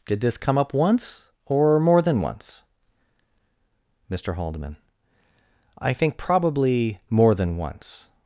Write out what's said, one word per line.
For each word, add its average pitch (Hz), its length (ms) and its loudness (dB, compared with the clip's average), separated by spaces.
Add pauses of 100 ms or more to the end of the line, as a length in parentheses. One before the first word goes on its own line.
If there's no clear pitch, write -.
Did 104 160 -2
this 120 160 -2
come 135 200 -2
up 139 160 -2
once 185 540 -2 (180)
or 151 340 2
more 170 220 4
than 160 200 0
once? - 420 -8 (1500)
Mister 92 240 -6
Haldeman. 78 440 -8 (1000)
I 131 160 -2
think 156 240 -2
probably 135 920 0
more 110 260 6
than 87 220 -2
once. - 520 -10 (160)